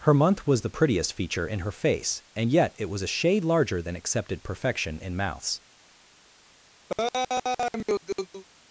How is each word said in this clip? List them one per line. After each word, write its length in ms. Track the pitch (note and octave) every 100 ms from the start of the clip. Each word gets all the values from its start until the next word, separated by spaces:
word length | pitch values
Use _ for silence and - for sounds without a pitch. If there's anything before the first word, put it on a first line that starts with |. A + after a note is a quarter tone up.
Her 120 | -
month 320 | C#3+ D#3+ G3 -
was 140 | B2+
the 80 | A2
prettiest 440 | - D#3 F#2 D#2
feature 320 | - F2+ -
in 160 | E2+ G#2
her 120 | G2
face, 500 | - D#3 G2 - - -
and 160 | G#2+ A#2
yet 240 | D#3 A#2 -
it 100 | G2+
was 140 | G2
a 60 | F#2
shade 360 | - E3 G#3
larger 380 | E3 E3 B2+ F2+
than 140 | E2+ F2
accepted 480 | - A#2+ - F2+
perfection 540 | - F#2 C3 - - D#2
in 160 | F#2+
mouths. 460 | F2+ G2 - - - - - - - - - - - - - - - - F3+ A#3 B3+ B3+ B3+ B3+ B3+ A#3+ A3+ G#3+ G3+ - G3 F#3+ G3 - - -